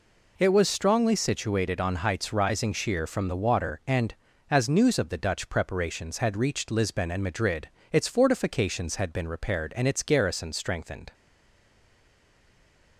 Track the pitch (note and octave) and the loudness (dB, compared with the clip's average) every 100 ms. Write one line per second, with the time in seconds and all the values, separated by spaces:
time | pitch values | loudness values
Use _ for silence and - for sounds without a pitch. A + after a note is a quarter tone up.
0 | _ _ _ _ F#3+ G3 G3 - G3 A3+ | _ _ _ _ 4 6 4 2 2 4
1 | A3+ G#3+ - G#2 A2 G2+ F#2 F2+ F#2 F2 | 4 2 0 0 0 0 0 0 0 0
2 | A2 F#2+ - G#2+ G2 G#2+ A2 F#2+ - F2 | 0 -2 -2 0 0 0 -2 -2 -2 -2
3 | D#2+ - F#2+ F2+ A2 A2+ E2 D#2 - C3 | -2 -4 -4 -2 0 0 0 -6 -2 -2
4 | A2+ - _ _ _ C#3+ A#2+ E3 B3 - | -2 -6 _ _ _ 2 4 4 4 2
5 | D#2+ F2 G2+ F2+ - - - F#2+ E2+ - | -2 -2 -2 -2 -2 -2 -2 -2 -4 -6
6 | D#2+ - A#2 G2 C3+ - - A2 G2+ - | -10 -2 -2 0 -2 -4 -2 0 0 -2
7 | E2+ F#2 F#2+ E2 A2 D#2+ - _ _ D#3 | -2 -2 -4 0 -2 -2 -8 _ _ 0
8 | - - C4 B3 F#3+ - F#2 - E2+ - | 0 2 4 4 -2 0 0 -2 -6 -4
9 | F#2 F#2 E2 E2 - F2+ D#2 - B2+ - | -4 -2 -6 -6 -4 -4 -4 -2 0 -2
10 | - D3 F#2+ - E2 - - F2 - C2+ | 0 2 2 -2 -8 -6 -4 -6 -6 -14
11 | - _ _ _ _ _ _ _ _ _ | -14 _ _ _ _ _ _ _ _ _
12 | _ _ _ _ _ _ _ _ _ | _ _ _ _ _ _ _ _ _